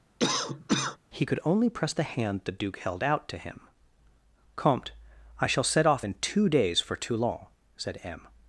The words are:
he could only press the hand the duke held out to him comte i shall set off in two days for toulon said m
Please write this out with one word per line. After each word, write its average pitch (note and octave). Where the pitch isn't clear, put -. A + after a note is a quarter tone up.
he -
could -
only G#3+
press -
the -
hand G2+
the F#2
duke F#2+
held F2+
out C#3+
to -
him -
comte -
i C3+
shall -
set D#3+
off C#3
in G2+
two G#3
days A2
for -
toulon A2
said -
m E2